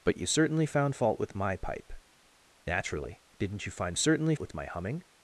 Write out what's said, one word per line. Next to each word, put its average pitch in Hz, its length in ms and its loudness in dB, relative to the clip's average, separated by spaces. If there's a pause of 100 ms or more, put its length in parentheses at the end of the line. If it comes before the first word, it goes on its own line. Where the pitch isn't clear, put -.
"But 87 140 2
you - 80 -4
certainly 156 400 4
found 143 300 2
fault 110 240 2
with - 160 -4
my 95 220 0
pipe." - 360 -6 (720)
"Naturally! 82 580 -4 (140)
didn't 98 280 -4
you 95 60 -6
find 90 260 -4
certainly 156 440 4
with - 140 -8
my 73 120 -6
humming?" 107 380 -6 (200)